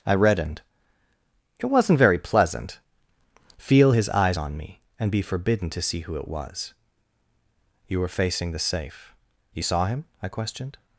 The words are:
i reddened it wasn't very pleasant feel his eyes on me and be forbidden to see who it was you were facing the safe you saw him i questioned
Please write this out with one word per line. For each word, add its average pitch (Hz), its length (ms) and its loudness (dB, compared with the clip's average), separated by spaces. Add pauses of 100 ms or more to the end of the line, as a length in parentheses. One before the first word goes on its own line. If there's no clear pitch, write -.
i 98 100 2
reddened 92 460 2 (960)
it 240 80 -4
wasn't 240 320 4
very 101 180 6
pleasant 82 640 0 (760)
feel 135 340 6
his 117 200 2
eyes 92 300 2
on 73 180 -6
me 82 260 -12 (180)
and 107 120 -2
be 101 120 0
forbidden 92 480 -2
to 87 100 -8
see 85 200 -6
who 80 160 -10
it 71 100 -8
was - 480 -10 (1120)
you 92 120 -2
were 90 100 -2
facing 90 420 -2
the 80 80 -8
safe - 560 -8 (380)
you 90 100 -6
saw 90 240 -2
him 123 200 -4 (160)
i 92 60 -8
questioned 131 500 -10 (220)